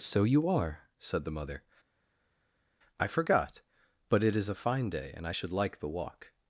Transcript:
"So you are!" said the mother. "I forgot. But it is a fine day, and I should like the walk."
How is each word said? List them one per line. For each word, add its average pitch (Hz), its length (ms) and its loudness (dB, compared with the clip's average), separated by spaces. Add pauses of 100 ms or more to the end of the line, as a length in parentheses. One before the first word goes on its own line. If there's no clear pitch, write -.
"So - 220 2
you 143 260 4
are!" 87 480 -2
said 80 280 -4
the 78 120 -4
mother. 71 260 -8 (1400)
"I 104 80 0
forgot. 165 540 0 (480)
But 107 140 4
it 107 100 4
is 104 140 0
a 101 160 -6
fine 123 260 0
day, 69 260 -6
and 82 120 -6
I - 40 -4
should - 220 -4
like 98 280 0
the 76 100 -4
walk." 80 420 -8 (180)